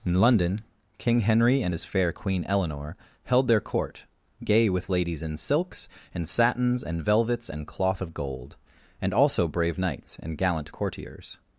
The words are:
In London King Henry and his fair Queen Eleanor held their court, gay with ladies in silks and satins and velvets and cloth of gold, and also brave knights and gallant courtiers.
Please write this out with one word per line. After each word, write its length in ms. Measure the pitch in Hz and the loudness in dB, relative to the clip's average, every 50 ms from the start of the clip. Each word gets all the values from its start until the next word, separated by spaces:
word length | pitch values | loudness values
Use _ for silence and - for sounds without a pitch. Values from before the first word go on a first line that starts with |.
| - | 0
In 100 | 90 87 | 2 4
London 460 | 92 104 123 127 95 87 87 95 110 - _ _ _ _ _ _ | 4 4 6 4 4 2 0 -2 -4 -6 _ _ _ _ _ _
King 220 | - - 120 117 120 | -4 -2 0 2 2
Henry 420 | 101 113 110 113 117 120 131 139 | 2 2 4 4 4 4 2 2
and 120 | 107 90 | 0 -2
his 120 | 87 82 - | -2 -2 -4
fair 280 | - - 95 92 85 | 0 0 0 0 0
Queen 320 | 82 - - 95 95 90 - - | -2 -2 -2 -2 -2 -2 0 0
Eleanor 480 | 101 101 90 80 76 71 71 76 90 _ - _ _ _ _ | 0 0 0 -2 -4 -6 -6 -8 -10 _ -16 _ _ _ _
held 240 | - 127 127 135 117 | 2 2 2 4 4
their 120 | 117 107 | 2 2
court, 440 | - - - 107 78 76 - - - _ _ _ _ _ _ _ 117 | 2 0 -2 -2 -2 -2 -8 -18 -20 _ _ _ _ _ _ _ 0
gay 260 | 113 104 113 117 104 | 2 4 4 4 4
with 180 | 90 90 - - | 2 0 0 0
ladies 340 | 92 90 90 85 82 73 | 0 0 0 0 -2 -4
in 140 | 78 78 78 | -4 -4 -2
silks 520 | 76 - - 139 160 185 - - - - - - - - _ - | -2 0 0 0 0 0 -2 -6 -10 -10 -10 -16 -20 -20 _ -6
and 140 | - - - | -4 -2 0
satins 560 | - - 117 120 - 123 123 123 123 123 - | 2 2 2 2 2 0 0 0 0 0 -2
and 180 | - 85 82 | -4 -4 -2
velvets 480 | 76 104 104 113 117 113 120 120 - - | 0 2 2 2 2 0 -2 -2 -4 -6
and 160 | - 76 76 | -6 -6 -8
cloth 340 | - - - 92 92 95 - | -10 -4 -2 0 0 0 -2
of 140 | 90 82 80 | -6 -8 -4
gold, 420 | - 71 67 65 65 64 73 - _ _ _ _ _ _ _ _ _ | -6 -4 -4 -4 -8 -10 -14 -16 _ _ _ _ _ _ _ _ _
and 100 | 92 98 | -4 0
also 360 | - 107 139 147 - - 90 78 | 4 4 4 4 4 2 0 0
brave 300 | 76 87 82 85 82 90 | 0 0 0 0 0 0
knights 380 | 92 90 69 - - - - - | -2 -2 -4 -6 -10 -16 -16 -10
and 160 | - 82 80 76 | -6 -6 -4 -2
gallant 340 | 92 92 85 80 73 - | 0 0 0 -2 -4 -8
courtiers. 680 | - - 104 98 - - 78 - 76 - - - - _ _ _ _ | -6 -4 -4 -4 -4 -6 -12 -12 -12 -14 -14 -16 -18 _ _ _ _